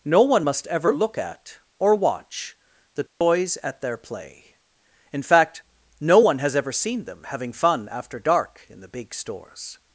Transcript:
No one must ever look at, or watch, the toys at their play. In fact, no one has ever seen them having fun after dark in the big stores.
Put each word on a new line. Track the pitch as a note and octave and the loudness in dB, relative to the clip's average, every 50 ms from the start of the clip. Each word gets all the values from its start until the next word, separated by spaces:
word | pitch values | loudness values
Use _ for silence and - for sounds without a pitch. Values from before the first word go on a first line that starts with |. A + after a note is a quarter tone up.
| _ | _
No | D3 D#3+ F#3+ B3 | 4 6 6 6
one | C#4 C4 G3+ D#3 | 6 4 2 2
must | D3 C#3 - - - | 0 -2 -4 -6 -4
ever | F3 D#3+ D3+ F#3+ C#4+ | -4 0 0 0 0
look | D3+ G#3+ A3 - - | 2 -2 -2 -2 -6
at, | F#2+ F2 E3 _ _ - - - _ _ _ _ | -6 -6 -10 _ _ -20 -20 -20 _ _ _ _
or | F#3+ G#3 G#3+ | 2 2 2
watch, | G3+ F#3+ C#3+ G2 D2+ - _ - - - - - _ _ _ _ _ _ _ _ | 4 2 -2 -2 -2 -10 _ -14 -14 -14 -14 -16 _ _ _ _ _ _ _ _
the | - | -8
toys | C#3 _ _ _ E3+ E3+ E3+ F3+ F#3 F3+ - - - | -8 _ _ _ 2 2 2 2 0 -4 -6 -6 -8
at | C3+ C3 _ | -10 -8 _
their | - B2 A#2 A2+ | -8 -8 -8 -8
play. | - - A#2 F#2+ E2 C#2 C2 - _ _ _ _ _ _ _ _ _ _ _ _ _ _ | -10 -14 -12 -12 -12 -16 -20 -20 _ _ _ _ _ _ _ _ _ _ _ _ _ _
In | - C#3 C3+ | -10 -10 2
fact, | - F3 E3+ D#3+ D#3+ - - _ _ _ _ _ _ _ _ | 4 6 6 6 2 -4 -20 _ _ _ _ _ _ _ _
no | D3 D#3+ F3 G#3+ | 2 6 6 6
one | A#3+ F#3+ C#3+ C3 | 6 6 2 0
has | C#3 C#3+ B2+ | -2 0 0
ever | C#3+ B2 C3+ | -2 -2 -2
seen | B2 - - - B3 A#3 - | -8 -6 -6 -4 -6 -6 -8
them | - F2+ F2 - - | -10 -14 -16 -12 -12
having | C#3+ B2 B2+ A#2+ A#2 | -10 -8 -8 -10 -4
fun | - - E3+ E3 C3 G#2 G#2+ | 0 2 2 2 0 -6 -10
after | G#2+ A#2+ - _ - A#2 | -10 -12 -12 _ -14 -4
dark | G2+ D3+ E3+ E3 G#2 - _ - - _ | -2 0 0 0 0 -4 _ -20 -20 _
in | G#2 F#2+ | -20 -20
the | F#2+ F#2 | -20 -14
big | - B2 A2+ _ - | -14 -14 -12 _ -14
stores. | - - - G#2 F2+ - - - - - - - _ _ _ | -12 -10 -10 -12 -12 -14 -18 -20 -18 -18 -18 -18 _ _ _